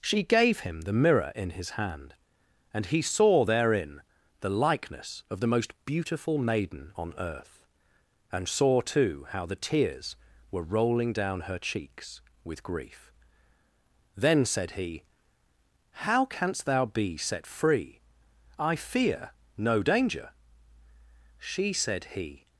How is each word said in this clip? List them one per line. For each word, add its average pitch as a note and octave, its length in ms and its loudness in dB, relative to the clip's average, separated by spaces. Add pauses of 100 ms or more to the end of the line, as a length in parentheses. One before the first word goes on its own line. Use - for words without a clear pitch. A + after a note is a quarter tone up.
She G#3 220 2
gave A3+ 380 4
him D#2+ 200 -8
the G2+ 120 -2
mirror A#2 420 4
in F#2 160 -6
his F2+ 200 -10
hand, D#2+ 440 -6 (580)
and G#2 140 -4
he D#3 160 0
saw F#3+ 420 6
therein G#2 560 2 (400)
the G2 100 -2
likeness - 800 -2
of F#2+ 100 -6
the A#2+ 60 0
most A#2 280 2 (100)
beautiful D#3+ 540 -4
maiden G#2 560 -2
on E2+ 240 -8
earth, D#2+ 480 -8 (640)
and F#2 180 -4
saw, C3 320 4
too, F#2 500 0
how F#2+ 140 -6
the F2+ 120 -6
tears F2+ 580 -2 (380)
were F2+ 100 -4
rolling A#2 500 2
down G2 300 -2
her F#2 160 -6
cheeks - 600 -10 (240)
with D#2+ 180 -8
grief. - 480 -8 (1040)
Then C#3+ 280 6
said F#2 280 -2
he, F2 300 -6 (1040)
"How A#3+ 200 4
canst - 380 -4
thou C3 200 2
be G2+ 320 -2
set - 300 -6
free? C#3+ 540 0 (580)
I D#3+ 180 0
fear - 560 -2 (240)
no A2 260 2
danger." A3 480 2 (1080)
She G3 340 -4
said, - 320 -2 (120)
"He D2+ 300 -8 (140)